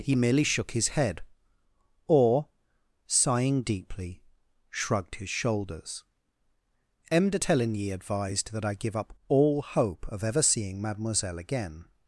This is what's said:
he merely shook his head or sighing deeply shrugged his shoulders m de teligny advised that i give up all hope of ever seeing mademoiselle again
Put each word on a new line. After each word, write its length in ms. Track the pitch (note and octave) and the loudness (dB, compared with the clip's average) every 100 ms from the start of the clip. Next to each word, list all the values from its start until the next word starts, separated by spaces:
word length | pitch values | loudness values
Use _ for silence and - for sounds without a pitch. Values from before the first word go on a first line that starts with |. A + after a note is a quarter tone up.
he 140 | - | 2
merely 280 | C3 A#2+ C#3 | 2 4 4
shook 280 | D3 - G#2 | 2 0 -2
his 180 | A#2 - | -2 0
head 320 | - A#2+ D#2+ - - _ _ _ _ _ _ - | 2 0 -2 -12 -16 _ _ _ _ _ _ 4
or 400 | D3+ A#2 C3 D3+ _ _ _ _ _ | 6 6 4 0 _ _ _ _ _
sighing 560 | - - D3 A#2+ C3 C#3 | -2 2 2 2 2 0
deeply 640 | A#2 G2 - - F2+ F2+ - _ _ _ _ | 0 -4 -4 -8 -8 -12 -20 _ _ _ _
shrugged 460 | - - G#2+ F2 | -8 -2 -2 -2
his 140 | - G2 | -12 -8
shoulders 760 | - B2 G#2+ F#2+ D#2+ - - _ _ _ _ _ _ _ _ _ _ - | -4 -2 -2 -4 -10 -12 -14 _ _ _ _ _ _ _ _ _ _ 0
m 180 | E3 G3 | 2 2
de 100 | F#3+ | 0
teligny 540 | - D3 A#2 G#2+ G2+ | 2 2 2 -2 -4
advised 600 | F#2+ - G2+ G2 G2 - | -6 -4 -4 -2 -4 -6
that 140 | A2 G#2+ | -4 -4
i 80 | |
give 200 | G#2 A2+ | -4 -4
up 200 | G#2+ G2+ - _ | -4 -6 -14 _
all 340 | C#3 D3 D3 | 4 6 2
hope 440 | - E3 A2+ D#2+ - | -2 0 0 -2 -10
of 140 | G#2 | -4
ever 200 | A2 C3+ | -2 2
seeing 380 | - A#2+ G2 F#2+ | 2 0 -4 -6
mademoiselle 580 | G#2+ G#2 A2 G#2 G2 E2+ | -6 -6 -2 -2 -4 -10
again 500 | E2+ C3+ F#2+ D#2 F2 _ | -6 -6 -6 -12 -18 _